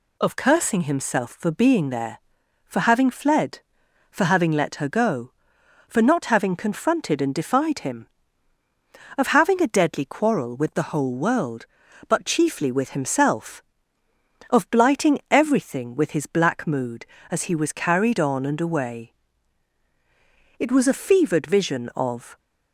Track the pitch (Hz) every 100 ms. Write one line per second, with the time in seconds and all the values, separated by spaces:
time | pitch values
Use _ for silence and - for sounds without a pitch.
0 | _ _ 185 - 247 330 - 190 147 139
1 | - 139 120 - 170 156 254 240 143 120
2 | 117 - _ _ _ _ _ 208 196 233
3 | 262 - 277 302 131 - _ _ _ _
4 | _ - 175 185 165 151 143 - 143 220
5 | 233 131 120 _ _ _ _ _ _ 233
6 | 233 339 - 214 196 180 214 - - 330
7 | - 139 139 139 - 254 311 - 143 117
8 | 110 _ _ _ _ _ _ _ _ -
9 | - - 262 277 330 370 302 196 165 -
10 | 139 - 214 208 120 120 156 - - 156
11 | 131 123 180 254 135 117 - _ _ -
12 | - 226 - - 339 - 139 127 131 143
13 | 131 - 277 117 - - _ _ _ _
14 | _ _ _ _ - 247 - 233 247 285
15 | 311 285 _ 262 208 254 - 139 120 123
16 | 151 156 - 170 165 - - 139 123 117
17 | - - - 165 - 160 151 - - 175
18 | 226 226 147 135 135 151 170 160 123 117
19 | 117 _ _ _ _ _ _ _ _ _
20 | _ _ _ _ _ _ 233 262 254 -
21 | - 381 311 165 143 196 185 135 120 -
22 | 127 120 - - _ _ _